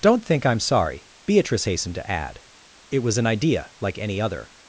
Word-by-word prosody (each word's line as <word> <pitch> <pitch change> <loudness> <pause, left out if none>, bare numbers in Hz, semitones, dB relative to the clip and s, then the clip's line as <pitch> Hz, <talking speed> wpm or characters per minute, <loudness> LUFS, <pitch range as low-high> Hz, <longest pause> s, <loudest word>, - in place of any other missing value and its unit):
'Don't 220 +3 +6
think 150 - +2
I'm 120 -3 +3
sorry,' - - +1 0.2
Beatrice 180 - +3
hastened 90 -2 -2
to - - -7
add. - - -5 0.5
'It 135 - +1
was 120 -2 +1
an 120 -2 +2
idea, 115 +8 +1
like 100 -2 -3
any 105 -1 -4
other. 110 -2 -4
115 Hz, 190 wpm, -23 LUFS, 105-160 Hz, 0.5 s, Don't